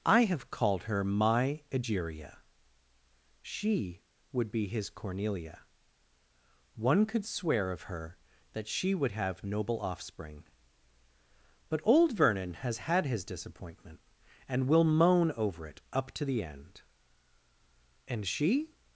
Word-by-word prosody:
I 235 +1 +8
have 180 - -1
called 100 -6 0
her 100 -3 -1
my 115 +9 +2
Egeria. 90 - -3 1.0
She 175 - -2 0.3
would 120 -5 -1
be 105 -1 -1
his 105 -1 -4
Cornelia. 95 -4 -5 1.1
One 135 - +4
could 220 -1 -2
swear 120 - 0
of 90 -4 -8
her 80 -2 -9 0.4
that 110 -1 -6
she 190 - 0
would 140 - 0
have 95 -3 -4
noble 105 +3 -2
offspring! 80 -5 -8 1.2
But 155 -1 -1
old 310 +6 +7
Vernon 95 - +3
has 115 +6 -4
had 175 +8 +2
his 115 -8 -2
disappointment, 85 -1 -12 0.5
and 130 0 0
will 165 +3 +7
moan 165 +1 +5
over 95 - -3
it 75 - -17
up 135 0 -2
to 150 - -4
the 130 -6 -1
end. 70 -3 -14 1.3
And 115 -6 -4
she? 230 - +1
110 Hz, 125 wpm, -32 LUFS, 95-155 Hz, 1.3 s, I